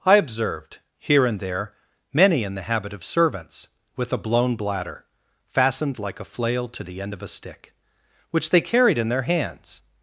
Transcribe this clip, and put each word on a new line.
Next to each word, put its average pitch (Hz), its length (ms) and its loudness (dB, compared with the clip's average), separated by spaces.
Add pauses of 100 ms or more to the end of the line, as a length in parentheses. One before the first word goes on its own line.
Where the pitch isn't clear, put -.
I 190 140 8
observed, 110 600 -2 (180)
here 143 300 4
and 110 120 -2
there, 95 340 -4 (380)
many 156 320 4
in 98 120 -4
the 95 80 -6
habit 104 280 -2
of 92 120 -12
servants, 123 640 -2 (280)
with 127 160 -4
a 123 60 0
blown 117 380 2
bladder, 98 500 -6 (420)
fastened 135 520 0
like 101 200 -6
a 101 60 -8
flail 123 440 -2
to - 140 -10
the 90 160 -10
end 101 140 -6
of 92 100 -10
a 95 60 -8
stick, - 460 -12 (580)
which 160 180 0
they 175 120 6
carried 233 360 2
in 113 120 0
their 123 140 0
hands. 123 580 -4 (220)